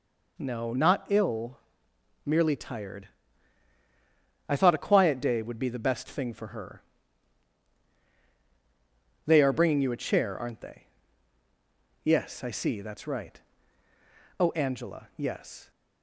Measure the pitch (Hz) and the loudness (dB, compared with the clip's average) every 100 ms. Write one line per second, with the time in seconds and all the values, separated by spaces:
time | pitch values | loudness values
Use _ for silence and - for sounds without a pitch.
0 | _ _ _ - 139 117 117 123 160 196 | _ _ _ -10 -8 -4 -4 2 2 2
1 | - 202 170 110 120 127 _ _ _ _ | 2 2 2 -2 -6 -12 _ _ _ _
2 | _ _ 143 156 160 143 - 120 98 101 | _ _ -2 2 2 -2 -6 -10 -8 -12
3 | 101 _ _ _ _ _ _ _ _ _ | -16 _ _ _ _ _ _ _ _ _
4 | _ _ _ _ - 143 190 156 - 202 | _ _ _ _ -6 4 4 4 4 6
5 | 185 131 135 117 110 113 127 117 127 127 | 6 2 0 0 -2 -4 -4 -2 -2 -2
6 | - - 123 110 107 113 92 - _ _ | -6 -6 -6 -6 -10 -10 -12 -16 _ _
7 | _ _ _ _ _ _ _ _ _ _ | _ _ _ _ _ _ _ _ _ _
8 | _ _ _ _ _ _ _ _ _ _ | _ _ _ _ _ _ _ _ _ _
9 | _ _ - 156 139 131 170 147 131 120 | _ _ 4 6 6 4 2 4 0 -2
10 | - 190 110 98 120 110 50 - _ _ | 0 0 0 -4 -8 -8 -14 -16 _ _
11 | _ _ _ _ _ _ _ _ _ _ | _ _ _ _ _ _ _ _ _ _
12 | 156 156 - - 127 - 156 107 104 104 | 2 2 2 -10 -8 -4 -4 -4 -8 -10
13 | - 127 85 - _ _ _ _ _ _ | -8 -8 -8 -18 _ _ _ _ _ _
14 | _ - - _ 175 165 135 127 110 95 | _ -20 -20 _ 0 2 -2 -4 -8 -12
15 | 107 - 139 98 - - - _ _ _ | -16 -4 -4 -4 -12 -20 -20 _ _ _